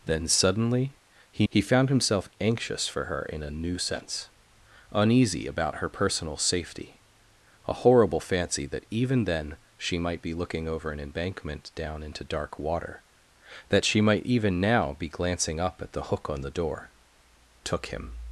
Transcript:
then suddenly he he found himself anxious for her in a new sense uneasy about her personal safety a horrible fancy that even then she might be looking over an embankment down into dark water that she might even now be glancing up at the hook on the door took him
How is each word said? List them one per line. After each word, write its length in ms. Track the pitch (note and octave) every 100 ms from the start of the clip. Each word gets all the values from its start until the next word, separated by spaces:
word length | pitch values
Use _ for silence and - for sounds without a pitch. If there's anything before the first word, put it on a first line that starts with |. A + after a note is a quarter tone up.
then 220 | - D#2+ D#2+
suddenly 680 | - F#2+ G2 A#2 B2 C3+ - _ - -
he 180 | - G#2
he 140 | G#2+
found 260 | - B2+ C3
himself 420 | C3+ - G2+ - _
anxious 460 | G#2 A#2 - - -
for 200 | - C#2
her 160 | D2
in 200 | - D#2
a 80 | D2
new 280 | D2+ E2+ F2+
sense 540 | - - - - - _ _ _ - - -
uneasy 520 | G#2 G#2+ B2 A#2+ D2+ A1+
about 300 | D2+ D2+ -
her 140 | E2
personal 480 | - G2 - E2 C#2+
safety 600 | - F2+ D#2+ - - - _ _ _ _ _ _ -
a 60 |
horrible 480 | - A#2+ B2 G2+ D#2+
fancy 440 | - F2+ E2+ - C#2+
that 180 | C#2+ -
even 360 | A2 B2+ C3 F#2+
then 320 | D#2+ D2+ D2+ _ _
she 220 | - F2
might 240 | E2+ E2
be 120 | E2
looking 320 | E2 F2 E2 D#2+
over 260 | D#2+ D#2
an 80 | D2
embankment 720 | C#2+ E2 F2 - D2+ C#2+ - -
down 260 | D#2 D2+
into 220 | D2+ -
dark 340 | - D#2 D2+ -
water 460 | D2+ E2+ - - _ _ _ _ - - -
that 160 | G2+
she 160 | - A2+
might 260 | G#2+ G#2 -
even 360 | B2 G#2 F2+
now 340 | G2+ A#2 D2+ C#2
be 120 | D#2+
glancing 500 | - F2+ F2 - D#2
up 220 | F2+ -
at 100 | -
the 120 | D#2+
hook 260 | C#2+ G2+ -
on 100 | D2
the 100 | C#2
door 420 | - D#2+ - - _ _ _ _ _ _ _ -
took 220 | F2 -
him 300 | - - - -